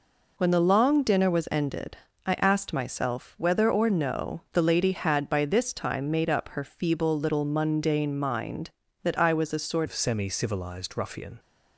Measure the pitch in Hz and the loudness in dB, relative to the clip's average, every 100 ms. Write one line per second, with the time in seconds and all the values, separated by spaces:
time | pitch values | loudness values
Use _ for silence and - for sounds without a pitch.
0 | _ _ _ _ 175 175 175 202 254 294 | _ _ _ _ 2 4 6 6 6 4
1 | 254 190 190 170 - 151 143 - - - | 4 4 4 2 0 -2 -2 -4 -8 -12
2 | _ _ - - 196 196 - 147 117 - | _ _ -4 0 2 0 -2 -6 -4 -2
3 | 123 123 - - 170 180 220 208 226 180 | -2 -2 -8 -2 0 2 2 2 2 2
4 | 139 - - 165 _ 175 165 165 185 180 | 0 -2 -4 -8 _ 0 4 4 2 0
5 | 165 147 143 147 147 202 247 - 131 127 | 0 0 0 0 2 0 0 -6 -6 -4
6 | 143 160 160 147 - - 139 _ 175 165 | -2 0 0 -2 -2 -8 -8 _ -2 0
7 | 160 151 151 151 147 151 156 156 156 151 | 0 0 0 0 0 0 0 0 0 0
8 | 147 143 143 117 110 147 165 _ _ _ | 0 -2 -2 -2 -4 -8 -10 _ _ _
9 | 180 - 170 160 156 156 - 165 160 - | -4 0 0 0 -2 -4 -4 -4 -4 -4
10 | - 110 98 - 113 101 90 90 - - | -2 -2 -4 -4 -4 -4 -6 -10 -8 -6
11 | 101 - - 117 _ _ _ | -8 -8 -12 -16 _ _ _